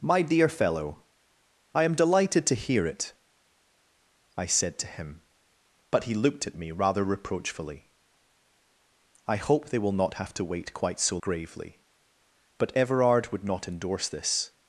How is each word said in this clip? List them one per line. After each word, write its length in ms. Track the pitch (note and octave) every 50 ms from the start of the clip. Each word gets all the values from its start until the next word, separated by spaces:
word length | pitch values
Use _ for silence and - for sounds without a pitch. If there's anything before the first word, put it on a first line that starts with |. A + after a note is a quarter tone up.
| -
'My 200 | D#3 F3 F#3 F3
dear 260 | D3+ E3 E3 D#3+ D3+
fellow, 540 | - - G#2 F2 E2 D#2+ D2+ D2+ - - _ _ _ _ _ _ _ _ _ _ _ _ _ _ _
I 80 | E3 D#3+
am 100 | E3 E3
delighted 540 | D#3 E3 E3 F#3 F#3+ G3 F#3+ - F3+ D#3
to 160 | - C3+ G#2+ -
hear 240 | - C3 G#2+ E2+
it,' 260 | D#2+ D2+ - - - - _ _ _ _ _ _ _ _ _ _ _ _ _ _ _ _ _ _ _ _ _ _ _ _
I 120 | - F#2
said 320 | F2+ - - G2 F2 - -
to 80 | -
him; 380 | - - - D#2+ D2+ D2+ E2+ _ _ _ _ _ _ _ _ _ _ _ _ _ _
but 140 | - - -
he 100 | A#2+ A2
looked 320 | G#2+ A2+ C#3+ C#3+ C#3+ -
at 80 | G#2 -
me 180 | E2 E2+ D#2+
rather 320 | E2 F2 G2 F#2+ F#2+ G2+ G2
reproachfully." 880 | F#2+ G2 F#2+ - - G2 F2 - - - - D#2+ D2 D2 C#2 _ _ _ _ _ _ _ _ _ _ _ _ _ _ _ _ _ _ _ _ _ _ _ _ _ _ _ _ _
"I 100 | - A2
hope 320 | G#2 - - D3 D3+ D3+ -
they 100 | - A#2
will 140 | G2+ G2+
not 220 | G2 F#2+ F#2+ F#2 -
have 180 | - G2 -
to 120 | - - F#2+
wait 280 | E2 F2 F2 - -
quite 260 | - - - F2+ E2+ -
so 200 | - - G2 F2
gravely. 640 | - G2 F2 E2 E2 D#2+ - - D#2+ E2 - _ _ _ _ _ _ _ _ _ _ _ _ _ _ _ _ _
But 160 | B2 - -
Everard 560 | C3 C3 B2 C3 B2+ B2+ B2 A#2+ A#2+ A2+ -
would 140 | - F#2+ G2
not 240 | G2+ F#2+ F#2 - -
endorse 400 | F2 E2+ F#2+ F2+ F#2+ F#2 - -
this. 420 | - D2+ - - - - - - _ _ _